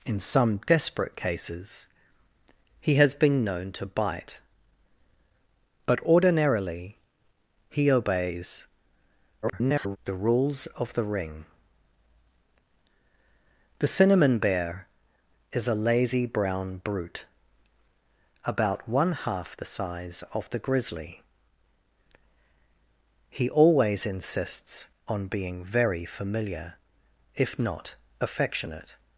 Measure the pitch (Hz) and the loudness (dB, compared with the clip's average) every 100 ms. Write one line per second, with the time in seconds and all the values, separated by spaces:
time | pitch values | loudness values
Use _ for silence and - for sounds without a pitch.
0 | - 104 - 139 117 101 - 160 - - | -4 -2 2 4 4 0 2 2 2 -2
1 | - - 92 87 - 85 95 - - _ | -6 -4 -4 -4 -6 -10 -12 -14 -18 _
2 | _ _ _ _ _ _ _ _ - 143 | _ _ _ _ _ _ _ _ 0 6
3 | 143 - 147 139 107 90 95 - - - | 6 6 4 4 0 -2 -6 -8 -4 -2
4 | 104 85 - - _ _ _ _ _ _ | -2 -2 -12 -20 _ _ _ _ _ _
5 | _ _ _ _ _ _ _ _ - 123 | _ _ _ _ _ _ _ _ -2 0
6 | - 170 180 160 151 110 92 85 90 - | 4 6 6 4 2 2 -2 -8 -12 -16
7 | _ _ _ _ _ _ _ - 143 131 | _ _ _ _ _ _ _ 0 4 4
8 | 113 92 90 87 90 - - _ _ _ | 2 0 -2 -4 -8 -12 -14 _ _ _
9 | _ _ _ _ 110 - 127 143 101 98 | _ _ _ _ -6 -2 0 0 -2 -8
10 | - 95 107 120 143 139 - - 123 - | -8 -2 2 2 2 -2 -10 -6 -4 -4
11 | 104 104 80 78 78 _ _ _ _ _ | -2 -4 -6 -12 -18 _ _ _ _ _
12 | _ _ _ _ _ _ _ _ _ _ | _ _ _ _ _ _ _ _ _ _
13 | _ _ _ _ _ _ _ _ 143 - | _ _ _ _ _ _ _ _ 0 6
14 | 190 196 143 117 104 92 85 90 - _ | 6 8 6 4 2 0 -2 -8 -16 _
15 | _ _ _ _ _ 127 113 107 110 117 | _ _ _ _ _ -4 -2 0 2 2
16 | 123 127 120 110 98 95 95 92 107 98 | 2 0 0 0 0 -2 -4 -6 -4 -6
17 | 85 - - _ _ _ _ _ _ _ | -6 -14 -20 _ _ _ _ _ _ _
18 | _ _ _ _ - 107 107 95 - 120 | _ _ _ _ -6 0 0 0 0 0
19 | 175 156 - 95 87 - - - 92 87 | 2 0 -4 -4 -6 -10 -8 -6 -6 -6
20 | 90 87 - 113 - 113 - 131 113 82 | -10 -12 -6 -8 -6 -8 -2 -2 -2 -8
21 | 80 - _ _ _ _ _ _ _ _ | -12 -16 _ _ _ _ _ _ _ _
22 | _ _ _ _ _ _ _ _ _ _ | _ _ _ _ _ _ _ _ _ _
23 | _ _ _ - 120 151 165 151 107 101 | _ _ _ -4 0 6 6 6 2 0
24 | 107 95 - - 87 - - - - _ | -2 -4 -4 -4 -4 -8 -12 -18 -18 _
25 | - 104 98 101 92 90 90 117 117 87 | -6 -6 -4 -4 -4 -8 -2 0 2 0
26 | 85 - 101 107 104 80 82 - _ _ | -8 -8 -4 -4 -4 -6 -10 -16 _ _
27 | _ _ _ - - - 113 82 - - | _ _ _ -2 -2 0 -4 -4 -12 -20
28 | _ _ 120 - 135 - 85 78 - - | _ _ -6 -2 -2 -2 -8 -12 -16 -20
29 | _ | _